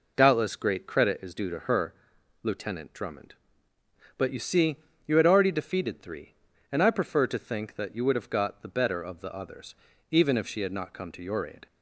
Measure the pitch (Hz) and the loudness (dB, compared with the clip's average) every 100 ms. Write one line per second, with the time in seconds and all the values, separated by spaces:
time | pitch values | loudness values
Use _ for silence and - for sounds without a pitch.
0 | _ - 135 117 107 - 107 95 - - | _ 6 6 6 0 -2 -2 -2 -2 2
1 | 107 92 92 87 95 85 - 113 85 _ | 2 0 -6 -6 -4 -4 0 0 0 _
2 | _ _ _ _ 113 98 - 87 73 - | _ _ _ _ -6 -4 -6 -8 -10 -10
3 | 92 71 - - _ _ _ _ _ _ | -10 -10 -18 -20 _ _ _ _ _ _
4 | - - 131 127 - 180 160 139 _ _ | -20 -4 -2 -2 0 2 2 -2 _ _
5 | - 156 165 196 196 156 - 185 135 - | 0 4 6 6 4 0 -2 -2 -2 -8
6 | 95 76 - _ _ _ _ 139 202 220 | -12 -14 -14 _ _ _ _ 2 2 2
7 | 160 151 127 117 - 110 107 - 98 110 | -2 0 0 -2 -4 -6 -6 -8 -8 -2
8 | 131 123 - 107 101 - 101 127 123 87 | 0 0 -2 -2 -2 -4 -8 -2 0 -2
9 | 85 87 90 87 92 - - - _ _ | -6 -10 -10 -10 -12 -14 -18 -20 _ _
10 | _ 160 147 120 104 110 95 98 90 - | _ 2 4 2 -2 -6 -4 -4 -8 -10
11 | 90 85 90 107 76 - - _ | -12 -10 -6 -4 -6 -12 -20 _